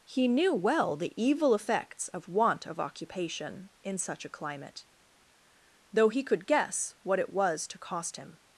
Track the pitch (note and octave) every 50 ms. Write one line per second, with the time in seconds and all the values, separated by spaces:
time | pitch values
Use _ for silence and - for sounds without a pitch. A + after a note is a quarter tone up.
0 | _ - - C4 B3+ B3 A#3+ C4+ F4 G4 D#4 G#3 E3 A3 D4+ E4 G#3+ E3+ D3 D3
1 | E3+ - - G3+ A3 C4 D4 D#4 D#4 C#4 A3 G#3 - - A3 D#3+ - _ - -
2 | - - - F3+ - - E3+ G3+ A3+ G#3+ D3 E3 - - D#3 E3 D#3 F3+ - -
3 | E3 - - F#3+ F3 D#3+ - - D3+ D3 - - F#3 G3 _ _ _ G3 G3 F#3
4 | - - D3+ - - D3+ - - D#3+ D3 D3 C#3 C#3+ - - - - _ _ _
5 | _ _ _ _ _ _ _ _ _ _ _ _ _ _ _ _ _ _ - A3
6 | A3 A3 A3 C#4 C4+ - A3 E3 - - D4 C#4+ F#3 - - - - - - _
7 | _ F3+ F#3+ F#3 - - - F#3+ G3 F3+ D#3+ D3 - - - F3+ - - F#3 F3
8 | E3+ - - - C#3+ D#3 E3 _ _ _ _